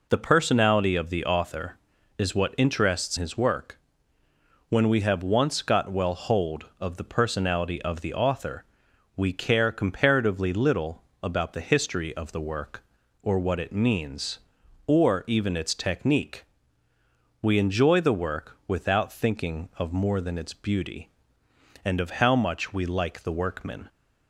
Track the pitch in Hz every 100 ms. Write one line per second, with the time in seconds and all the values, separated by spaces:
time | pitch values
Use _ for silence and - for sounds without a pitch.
0 | _ - - 160 - 120 110 107 98 87
1 | 82 87 76 87 85 78 87 - _ _
2 | _ - 95 98 95 - 131 - 101 87
3 | - - 82 - 120 73 - - _ _
4 | _ _ _ _ _ _ _ 113 113 110
5 | 101 92 92 110 147 - - 107 - 95
6 | 90 90 - 110 82 78 - _ 92 85
7 | - - 117 - 95 87 87 85 87 82
8 | 90 - 127 131 71 65 _ _ _ _
9 | _ - 95 95 - 113 113 - 98 -
10 | 139 139 110 95 95 92 139 107 78 82
11 | _ _ 95 87 82 85 - 143 - 92
12 | 80 71 78 82 78 76 71 - _ _
13 | _ _ 110 95 90 87 82 98 120 98
14 | 73 71 - - _ _ _ - - 156
15 | 147 95 - 113 101 85 80 - 95 85
16 | 127 147 82 - _ _ _ _ _ _
17 | _ _ _ _ 110 104 101 101 143 180
18 | 160 98 82 76 - - - 90 - 98
19 | 95 - 113 101 85 80 87 - 82 90
20 | 101 98 87 85 76 - 104 101 87 53
21 | - _ _ _ _ _ _ - 101 90
22 | 87 - 123 127 98 82 - 98 87 90
23 | 82 - - 82 92 - - 60 - _
24 | _ _